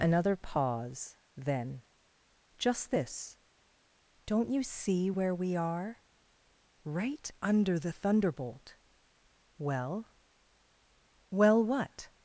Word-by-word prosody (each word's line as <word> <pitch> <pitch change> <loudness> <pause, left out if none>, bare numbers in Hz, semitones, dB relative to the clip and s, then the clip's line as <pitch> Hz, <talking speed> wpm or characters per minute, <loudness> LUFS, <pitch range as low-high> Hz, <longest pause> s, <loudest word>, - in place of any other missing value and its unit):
Another 170 +4 +5
pause, 130 -7 -3 0.2
then: 130 -2 -3 0.7
"Just 245 0 +1
this. - - -2 0.9
Don't 220 +2 +2
you 270 +1 +1
see 190 -6 0
where 190 -1 +1
we 180 0 -1
are? 170 +7 -3 0.9
Right 210 - -3
under 205 -3 +4
the 170 +1 -3
Thunderbolt! 175 - 0 0.8
Well?" 145 - -3 1.3
"Well 210 +3 +8
what?" 260 +5 -2
185 Hz, 90 wpm, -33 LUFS, 150-210 Hz, 1.3 s, Well